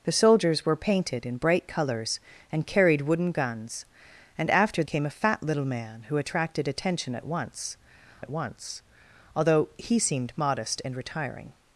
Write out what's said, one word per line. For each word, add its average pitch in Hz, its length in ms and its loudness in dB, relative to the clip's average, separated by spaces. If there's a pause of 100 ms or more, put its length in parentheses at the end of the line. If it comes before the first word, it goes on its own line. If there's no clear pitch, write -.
The 170 80 0
soldiers 190 540 6
were 156 100 4
painted 175 520 -2
in 123 100 -4
bright 170 300 2
colors 120 520 -2 (320)
and 156 160 -2
carried 165 360 4
wooden 165 280 0
guns, 117 540 -6 (520)
and 160 120 -2
after 190 340 4
came 147 220 -2
a 139 100 -6
fat - 280 0
little 147 220 -2
man 117 380 -8
who 147 120 -4
attracted 151 500 -2
attention 143 480 -4
at - 120 -8
once 147 500 -8 (420)
at - 120 -12
once, - 520 -10 (540)
although 156 420 4
he - 200 0
seemed 131 380 0
modest 139 500 -2
and 131 100 -4
retiring. 127 580 -8 (240)